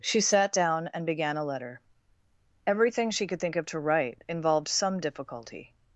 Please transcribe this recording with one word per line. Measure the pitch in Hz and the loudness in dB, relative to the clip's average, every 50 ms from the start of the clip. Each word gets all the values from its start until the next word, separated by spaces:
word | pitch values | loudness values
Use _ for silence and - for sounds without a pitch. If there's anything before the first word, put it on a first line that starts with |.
She | - - - 226 | -2 2 2 2
sat | 202 - 208 196 196 202 | 4 6 4 4 4 4
down | - 190 175 165 160 165 170 - - | 2 2 2 2 2 0 -2 -4 -6
and | 170 165 | -4 -2
began | 165 160 151 160 151 147 | -2 -2 0 -2 -2 0
a | 151 151 | -2 -2
letter. | 143 139 127 123 120 123 - _ _ _ _ _ _ _ _ _ _ _ _ _ _ _ _ _ | -2 -4 -6 -8 -10 -14 -16 _ _ _ _ _ _ _ _ _ _ _ _ _ _ _ _ _
Everything | - 202 208 226 240 233 240 233 226 | 0 4 4 4 4 4 0 0 0
she | 202 - 214 | 0 -2 -2
could | 170 185 160 | -2 -2 -2
think | 180 170 - | -2 -2 -2
of | 175 156 | -2 -4
to | - - 160 | -2 -6 -4
write | 147 151 156 160 139 120 - _ - - | 0 2 2 2 2 0 -6 _ -10 -6
involved | 170 170 156 160 156 156 151 - | -6 0 2 2 2 2 2 0
some | - - 202 190 190 185 | -2 0 0 0 0 -2
difficulty. | 160 147 - - 135 - 131 117 113 - - 87 - _ _ _ _ _ _ | -4 -4 -6 -6 -12 -10 -10 -12 -12 -14 -16 -16 -16 _ _ _ _ _ _